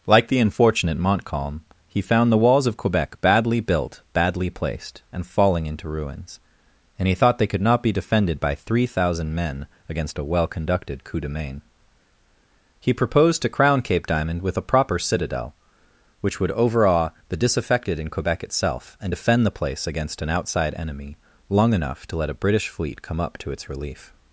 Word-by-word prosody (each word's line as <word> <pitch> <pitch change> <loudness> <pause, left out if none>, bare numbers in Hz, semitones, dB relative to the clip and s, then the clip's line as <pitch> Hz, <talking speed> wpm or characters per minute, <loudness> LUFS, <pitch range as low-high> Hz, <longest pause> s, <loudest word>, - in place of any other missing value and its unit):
Like 115 +2 +7
the 130 - +3
unfortunate 110 - +3
Montcalm 80 -5 -2 0.3
he 100 - -3
found 115 +4 +4
the 110 - +5
walls 125 +4 +6
of 120 -3 0
Quebec - - -1
badly 115 +1 +4
built, 110 - -2
badly 90 +1 +1
placed, - - -7
and 90 -1 -7
falling 90 -4 +2
into 75 +1 -8
ruins, 75 -2 -8 0.6
and 95 - -1
he 95 - +4
thought 120 +6 +4
they 105 -2 +1
could 100 - -1
not 120 +3 +3
be 115 - +3
defended 95 -4 0
by 70 -1 -1
three 115 +10 0
thousand 85 -7 -1
men 75 -5 -5 0.2
against 80 0 -6
'a 75 - -4
well 85 +3 +1
conducted 85 -5 -4
Coup 85 - -6
de 75 -2 -7
main.' 70 -1 -7 1.2
He - - +1
proposed 165 +3 +4
to - - +1
crown 140 -2 +4
Cape 90 -6 -1
Diamond 80 +2 -2
with 95 -1 -3
a - - -3
proper 130 -9 +3
citadel, 65 -7 -3 0.7
which - - -2
would - - 0
overawe 105 -9 +3 0.2
the - - -4
disaffected 120 -6 +1
in 80 0 -6
Quebec - - -3
itself - - -3
and - - -6
defend 115 0 +2
the 105 - -1
place - - -4
against 75 -2 -5
an 80 - -4
outside 80 -2 -1
enemy 75 -2 -10 0.3
long 105 +3 +4
enough 75 - -3
to - - -8
let 75 -2 -2
a - - -12
British 100 0 +1
fleet - - -7
come 80 - -7
up 85 - -4
to - - -9
its - - -9
relief. 70 0 -10
90 Hz, 185 wpm, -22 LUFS, 80-115 Hz, 1.2 s, Like